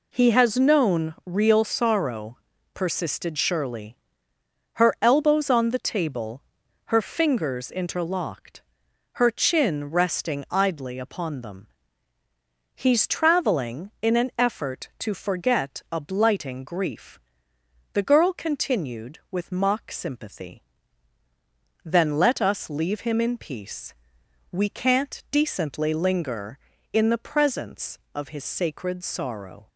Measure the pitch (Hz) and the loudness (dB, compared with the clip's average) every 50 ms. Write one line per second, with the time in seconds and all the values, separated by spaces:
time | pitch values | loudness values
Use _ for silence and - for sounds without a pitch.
0 | _ _ _ - 247 240 208 254 247 233 - 254 262 277 302 302 254 208 180 165 | _ _ _ 4 4 6 6 6 4 4 4 4 4 6 6 6 6 4 4 2
1 | 160 160 160 - _ 180 170 202 214 220 214 220 220 - - - 240 226 220 202 | 0 -2 -6 -10 _ -4 0 2 4 6 6 4 4 0 -2 0 0 2 2 0
2 | 165 127 117 110 107 110 123 _ _ _ _ _ _ _ _ - 185 170 - - | 0 -2 -4 -4 -8 -10 -12 _ _ _ _ _ _ _ _ -4 -4 -2 -2 -2
3 | 185 156 - - - 170 156 - - - 185 160 143 127 120 113 104 107 117 _ | -4 -4 -4 -4 -6 -4 -2 -2 -2 -2 -2 -2 -2 -4 -6 -8 -10 -12 -16 _
4 | _ _ _ _ _ _ _ _ _ _ _ _ _ _ _ - 233 233 - _ | _ _ _ _ _ _ _ _ _ _ _ _ _ _ _ 4 4 4 4 _
5 | - 233 262 302 294 302 302 302 285 - 254 233 233 233 226 247 - - - 208 | 4 4 4 6 4 4 2 2 2 2 2 2 2 0 -2 -2 -4 -4 -4 -2
6 | 170 151 131 123 113 110 120 139 _ _ _ _ _ _ _ _ _ - 226 226 | -2 -2 -4 -4 -6 -6 -8 -12 _ _ _ _ _ _ _ _ _ 0 0 0
7 | - - - - 330 311 269 208 165 139 127 123 123 - - 185 180 170 - 180 | 0 0 -2 0 0 2 2 0 0 -2 -4 -4 -6 -8 -6 -6 -6 -4 -4 -4
8 | 170 165 190 185 160 113 95 - _ - _ - _ _ _ _ _ _ _ _ | -4 -2 -2 -4 -4 -4 -8 -10 _ -20 _ -20 _ _ _ _ _ _ _ _
9 | _ _ _ - 247 240 - - - - - 320 277 196 151 147 143 143 156 175 | _ _ _ 2 2 2 2 2 -2 2 2 2 2 2 0 -2 -4 -2 2 2
10 | 180 175 - - - 165 147 143 135 _ - 190 196 196 170 143 135 127 123 127 | 2 2 0 -6 -4 -4 -4 -4 -6 _ 0 2 2 2 0 -4 -8 -8 -6 -8
11 | 127 _ - - 175 160 151 131 117 107 95 95 104 _ _ _ _ _ _ _ | -10 _ -6 -6 -4 -4 -4 -6 -8 -10 -12 -12 -16 _ _ _ _ _ _ _
12 | _ _ _ _ _ _ _ _ _ _ _ _ _ _ _ - - 254 247 226 | _ _ _ _ _ _ _ _ _ _ _ _ _ _ _ -2 2 2 2 2
13 | - - - - 320 311 339 359 311 240 180 139 123 117 117 139 185 202 _ _ | 0 -4 -2 2 4 4 4 4 2 2 0 2 0 -2 -6 -8 -10 -12 _ _
14 | - 226 226 233 247 269 _ - 247 247 - - 151 135 131 _ - - _ _ | 0 2 2 2 0 0 _ 0 0 0 0 -4 -6 -6 -6 _ -12 -20 _ _
15 | - 220 196 - - 208 185 180 170 247 247 185 135 135 _ - _ _ 165 165 | -4 -4 -4 -4 -2 -4 -4 0 0 0 0 0 -2 -4 _ -18 _ _ -6 -6
16 | 147 - 190 196 220 226 214 185 - 135 127 127 135 - 170 185 196 156 113 - | -6 -4 0 2 2 2 2 0 -4 -8 -8 -8 -8 -8 -6 -4 -4 -4 -6 -8
17 | - - - - _ _ _ _ _ _ _ _ _ _ _ _ _ _ _ 208 | -16 -20 -20 -20 _ _ _ _ _ _ _ _ _ _ _ _ _ _ _ -2
18 | 196 - 285 302 339 381 359 - - 320 302 - - - 262 208 156 127 120 110 | 4 6 6 6 6 4 0 -2 -2 -4 -2 -2 0 -2 0 -2 0 -4 -6 -6
19 | 110 127 160 - _ _ - 180 175 _ 180 180 190 196 208 226 _ - - - | -8 -10 -14 -16 _ _ -4 -4 -4 _ -2 0 2 2 0 0 _ -12 -12 -8
20 | - 151 127 - - 110 - - 95 87 95 110 _ _ _ _ _ _ _ _ | -6 -6 -6 -6 -10 -14 -10 -12 -12 -12 -12 -16 _ _ _ _ _ _ _ _
21 | _ _ _ _ _ _ _ _ _ _ _ _ _ _ _ _ _ 165 156 175 | _ _ _ _ _ _ _ _ _ _ _ _ _ _ _ _ _ 2 4 4
22 | 160 151 147 147 175 226 262 - 226 190 208 - - - 147 147 165 175 202 - | 4 4 2 4 4 4 4 2 0 0 0 -2 -6 -8 -4 -2 -2 -2 -2 -4
23 | - 233 226 226 233 240 240 226 - - 135 107 101 - - - - - - _ | -2 -2 0 0 0 0 -2 -6 -6 -8 -8 -8 -8 -12 -14 -14 -14 -18 -20 _
24 | _ _ _ _ _ _ _ _ _ _ - 175 208 202 _ - - 262 254 262 | _ _ _ _ _ _ _ _ _ _ -2 -2 -2 -2 _ 0 2 2 2 2
25 | 285 - - - _ _ - 294 302 - - - 165 147 - - 151 156 160 156 | 0 -2 -8 -18 _ _ 0 0 0 0 0 -4 -4 -4 -2 -2 0 0 0 2
26 | 170 185 190 180 160 139 120 107 101 104 131 _ _ _ _ _ _ _ - 220 | 2 2 0 0 -2 -2 -4 -4 -6 -8 -10 _ _ _ _ _ _ _ 0 2
27 | 214 226 233 233 _ - - 294 294 285 - - 117 98 - - - - - _ | 2 2 0 0 _ -4 0 2 2 2 0 -4 -8 -8 -10 -12 -12 -12 -12 _
28 | _ _ _ 143 147 - 151 147 - - - - 185 160 - - - 180 180 180 | _ _ _ -8 -8 -6 -10 -10 -10 -10 -4 -2 -2 -2 -2 -4 -6 -6 -6 -4
29 | 180 - - - 156 127 113 104 98 92 98 101 101 _ _ | -8 -10 -8 -6 -6 -6 -6 -8 -10 -12 -14 -16 -20 _ _